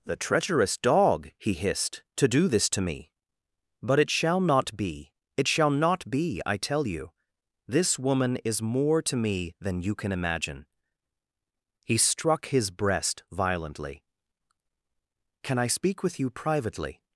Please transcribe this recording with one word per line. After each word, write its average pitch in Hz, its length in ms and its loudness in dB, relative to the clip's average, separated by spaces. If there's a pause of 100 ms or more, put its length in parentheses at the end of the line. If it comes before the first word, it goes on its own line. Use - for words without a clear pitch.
"The - 100 -4
treacherous 160 600 0
dog!" 120 600 2
he 107 160 -2
hissed, - 500 -2 (120)
"to 139 120 4
do 147 200 4
this 113 220 2
to - 100 -2
me. 82 320 -4 (720)
But 131 180 2
it 151 100 2
shall 170 300 0
not 143 360 2
be, 85 360 -6 (240)
it 139 120 0
shall 151 220 4
not 156 400 0
be, 127 360 -2
I 101 100 0
tell 143 300 -2
you; 80 260 -6 (540)
this 165 320 2
woman 131 460 2
is 113 180 -2
more 143 400 2
to - 140 -2
me 95 420 -2
than 90 220 -2
you 101 140 -2
can 98 180 -4
imagine." 82 540 -4 (1160)
He 113 120 0
struck - 500 0
his 113 240 2
breast 92 600 0
violently. 80 720 -4 (1400)
"Can 131 140 -2
I 123 100 2
speak - 360 -2
with 180 160 -2
you 131 100 -2
privately?" 110 720 -4 (140)